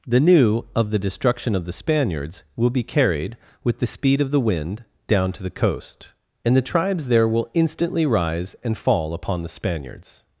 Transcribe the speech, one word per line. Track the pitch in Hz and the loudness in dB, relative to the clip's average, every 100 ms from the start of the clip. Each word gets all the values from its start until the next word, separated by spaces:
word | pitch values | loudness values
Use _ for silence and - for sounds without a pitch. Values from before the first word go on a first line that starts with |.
| - | 2
The | 123 | 4
new | 160 175 113 110 - | 6 6 6 2 -2
of | 117 107 | -2 0
the | 104 | 0
destruction | 98 - 127 - - | -2 0 -2 0 -2
of | 98 | -2
the | 85 | -2
Spaniards | - - 156 120 78 73 - _ | -6 -2 0 0 -2 -6 -12 _
will | - 120 | -2 0
be | 127 | 0
carried, | 120 151 120 76 90 117 - _ | -2 0 2 0 -4 -10 -20 _
with | 120 - | -4 -2
the | |
speed | - - 135 139 | -4 0 0 2
of | 139 | 0
the | 143 | 0
wind, | 113 85 76 104 - _ | 0 0 -2 -8 -12 _
down | - 101 92 | 0 0 2
to | 90 | -2
the | 92 | -8
coast; | - 110 73 - - - _ _ _ | 0 0 0 -8 -20 -20 _ _ _
and | 117 | 2
the | 131 | 2
tribes | 131 170 185 185 131 | 2 -2 -2 -4 0
there | 117 113 | 2 2
will | 113 113 | 0 -2
instantly | 165 165 - 170 170 156 | 0 0 0 -4 0 0
rise | 104 82 82 92 - | 2 0 -2 -6 -6
and | - | -6
fall | 110 - 98 78 | -2 0 0 0
upon | 82 - 90 | -6 -4 -4
the | 82 | -6
Spaniards. | - 98 82 67 50 - - _ _ | -4 -4 -4 -8 -14 -18 -20 _ _